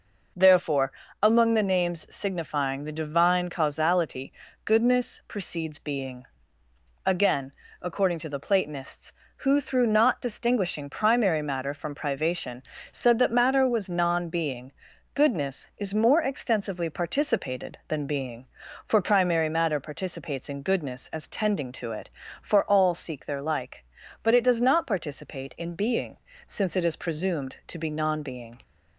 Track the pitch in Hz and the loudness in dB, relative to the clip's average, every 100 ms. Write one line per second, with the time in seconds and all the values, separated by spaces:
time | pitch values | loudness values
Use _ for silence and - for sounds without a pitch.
0 | _ _ _ - 185 180 - 143 135 - | _ _ _ 4 6 6 4 0 0 -4
1 | - - 220 233 226 226 196 185 175 170 | -20 0 4 6 4 2 2 2 0 -2
2 | - - 202 180 160 147 139 135 147 151 | -4 -2 -2 -2 -2 -2 -2 -2 -6 -6
3 | 151 160 175 180 180 - 151 143 160 180 | -2 2 4 2 -2 0 0 2 2 2
4 | 160 131 135 - - _ - 220 240 247 | 0 -4 -12 -14 -20 _ 0 2 4 2
5 | 247 - - 208 - 170 160 151 - 139 | 0 -4 -6 -6 -4 -4 -4 -6 -6 -6
6 | 135 123 127 _ _ _ _ _ _ _ | -6 -10 -16 _ _ _ _ _ _ _
7 | - 180 196 147 135 _ - - 180 - | -2 2 2 2 -4 _ -20 -10 -8 0
8 | 190 165 147 139 - 196 151 147 135 - | 0 0 -4 -6 2 0 2 -8 -8 -6
9 | - _ _ _ 269 277 - 254 233 214 | -8 _ _ _ 0 2 2 2 4 4
10 | 240 - 240 - 233 247 180 - 143 - | 2 2 -4 -2 0 2 0 -4 -8 0
11 | 214 240 208 156 151 135 139 147 151 143 | 2 4 2 0 0 -2 -4 -6 -8 -4
12 | 147 135 160 175 131 123 - - - - | -4 0 -2 -2 -6 -10 -14 -20 -8 2
13 | 240 233 254 240 247 269 262 233 190 175 | 4 4 2 4 2 2 2 0 -2 0
14 | 175 175 170 170 156 123 127 _ - _ | 0 0 -2 -4 -4 -6 -12 _ -20 _
15 | _ - 294 190 139 - - _ 196 208 | _ 2 2 2 -2 -2 -6 _ -2 2
16 | 226 311 269 269 - 214 202 180 165 - | 4 4 2 -4 0 0 0 -4 -4 -2
17 | 170 269 302 - - 127 113 - _ 156 | -2 0 0 0 -2 -8 -8 -12 _ -4
18 | 143 143 127 117 127 - - - - 214 | -2 -4 -4 -10 -16 -20 -20 -18 0 0
19 | - 202 180 165 160 160 165 151 - 147 | 4 2 4 2 0 0 0 0 -4 -6
20 | 185 - 156 135 - 143 139 190 143 127 | -4 -4 -6 -8 -6 -6 -2 -2 -2 -4
21 | - 127 - - 214 190 131 - 117 107 | -6 -6 -6 -2 0 0 -4 -6 -6 -6
22 | - - - - - 202 - 202 185 165 | -10 -18 -20 -18 2 2 4 4 4 2
23 | - 147 - 139 147 147 123 - _ - | -2 -4 -6 -4 -2 -2 -4 -16 _ -20
24 | - - 226 240 240 233 247 320 302 196 | -20 -4 2 4 4 4 4 2 0 -4
25 | 156 135 - 139 135 - 170 170 220 220 | -2 -8 -8 -10 -10 -8 -8 -2 -2 -2
26 | 117 - _ - - - 185 190 170 156 | -4 -12 _ -20 -12 -2 0 0 0 -2
27 | - 151 190 170 131 - - 165 160 151 | -4 -2 0 -2 -4 -10 -14 -8 -6 -2
28 | 156 156 139 123 117 117 - _ _ | -2 -2 -6 -10 -12 -16 -20 _ _